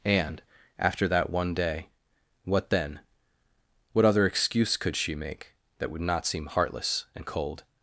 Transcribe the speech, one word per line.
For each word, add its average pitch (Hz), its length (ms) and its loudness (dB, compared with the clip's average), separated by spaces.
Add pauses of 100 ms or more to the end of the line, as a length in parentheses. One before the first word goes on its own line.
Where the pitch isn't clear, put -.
And, 80 380 0 (380)
after 92 280 2
that 87 220 2
one 90 240 0
day, 82 340 -2 (580)
what 95 240 0
then? 78 300 -2 (920)
What 110 120 6
other 104 200 6
excuse - 520 0
could 85 180 -4
she - 200 -4
make 76 380 -10 (260)
that - 120 -4
would 80 100 -6
not 85 240 -2
seem 78 220 -4
heartless - 580 -2 (100)
and - 120 -12
cold? 76 400 -6 (180)